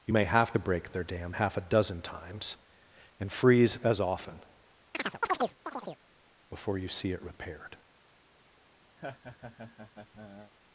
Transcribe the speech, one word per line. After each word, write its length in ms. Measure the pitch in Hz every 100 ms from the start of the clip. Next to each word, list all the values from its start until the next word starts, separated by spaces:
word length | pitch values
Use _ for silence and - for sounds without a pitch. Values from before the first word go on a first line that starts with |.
You 80 | -
may 140 | 107
have 280 | 92 117 117
to 60 | 101
break 340 | 92 87 -
their 120 | 92
dam 300 | 85 87 87
half 240 | 87 101 -
a 40 |
dozen 400 | 90 110 104 87
times, 560 | - - 87 101 - - - - _ - - _
and 120 | 101
freeze 480 | - 127 123 117 -
as 180 | 117 104
often, 340 | 92 92 - 82 - - _ _ _ - - - - 370 220 - - 262 233 151 _ _ _ _ _
before 280 | - - 98
you 100 | 92
see 240 | - 98
it 100 | 90
repaired. 540 | 87 - - 76 - - _ _ _ _ _ _ _ _ _ _ _ _ 143 131 127 113 120 117 113 - 107 - 107 107 107 101 104 _ _